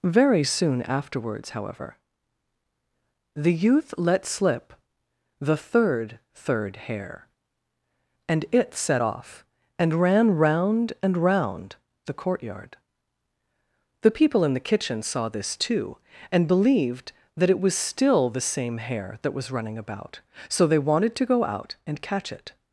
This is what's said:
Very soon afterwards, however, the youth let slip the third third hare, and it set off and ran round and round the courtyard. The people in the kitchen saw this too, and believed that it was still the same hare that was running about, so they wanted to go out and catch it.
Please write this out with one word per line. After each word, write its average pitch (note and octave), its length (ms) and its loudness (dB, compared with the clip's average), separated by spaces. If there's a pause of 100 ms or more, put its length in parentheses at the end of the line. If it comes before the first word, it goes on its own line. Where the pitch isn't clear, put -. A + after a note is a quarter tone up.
Very G3+ 400 4
soon C#3 400 0
afterwards, A#2 680 -6
however, - 460 -10 (1400)
the D3+ 180 2
youth A3+ 440 2
let F3 280 2
slip D3+ 480 -2 (640)
the D3 180 2
third C3 640 0 (140)
third G#2+ 420 -2 (120)
hare, - 400 -8 (1000)
and D#3+ 240 0
it A#3 220 2
set B2+ 300 0
off - 440 -4 (320)
and E3 240 0
ran G3 360 4
round F#3 560 2 (100)
and F#3 140 0
round C3+ 600 -2 (280)
the - 80 -10
courtyard. G#2+ 640 -8 (1300)
The A3+ 100 6
people C4 320 2
in C#3 80 2
the B2+ 80 -2
kitchen A#2+ 420 -4
saw A2+ 260 -4
this G#2+ 280 -8
too, D#3 420 -4 (320)
and F3 160 2
believed F3+ 640 2 (260)
that F3 140 4
it F3+ 80 4
was F#3 180 0
still G3+ 540 2
the B2 100 -4
same A#2+ 360 -4
hare A2 460 -8
that C#3+ 120 -4
was C3+ 160 -8
running A2 260 -6
about, G#2 440 -12 (280)
so E3 200 2
they D#3 100 4
wanted D#3 380 0
to B3+ 100 -2
go B3 160 2
out - 320 -6 (100)
and - 160 -6
catch - 300 -6
it. - 220 -14 (200)